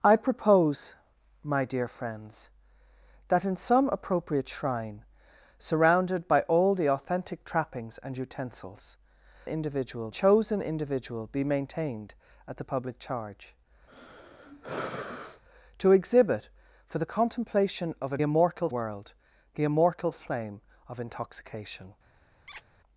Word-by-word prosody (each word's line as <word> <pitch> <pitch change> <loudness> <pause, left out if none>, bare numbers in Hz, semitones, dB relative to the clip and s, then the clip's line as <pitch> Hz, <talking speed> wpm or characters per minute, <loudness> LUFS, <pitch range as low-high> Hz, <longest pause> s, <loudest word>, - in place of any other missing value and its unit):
"I 210 - +10
propose, 205 - +3 0.5
my 140 -2 +1
dear 125 -1 -2
friends, 110 -3 -8 0.8
that 180 +1 +3
in 190 -1 0
some 250 +9 +5
appropriate 170 -8 -2
shrine, 115 -5 -5 0.5
surrounded 175 +2 +4
by 145 -2 +6
all 180 +4 +4
the 170 -7 +1
authentic 175 +5 -2
trappings 130 -9 -3
and 130 0 -10
utensils, 130 -1 -7 0.5
individual 135 -7 -5
chosen 205 - +4
individual 135 - -4
be 140 +6 -2
maintained 140 -6 -3 0.3
at - - -11
the - - -9
public 125 -2 -5
charge, 110 - -9 2.2
to 190 - +5
exhibit 215 +7 +5 0.4
for 165 - -6
the 165 0 -4
contemplation 210 -6 +1
of 135 +1 -5
a 140 - -2
immortal 165 +3 +3
world 110 -4 -6 0.4
the 150 - -2
immortal 165 +3 +3
flame 105 -7 -7 0.3
of 125 -1 -12
intoxication. 110 -4 -7
150 Hz, 105 wpm, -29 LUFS, 120-180 Hz, 2.2 s, I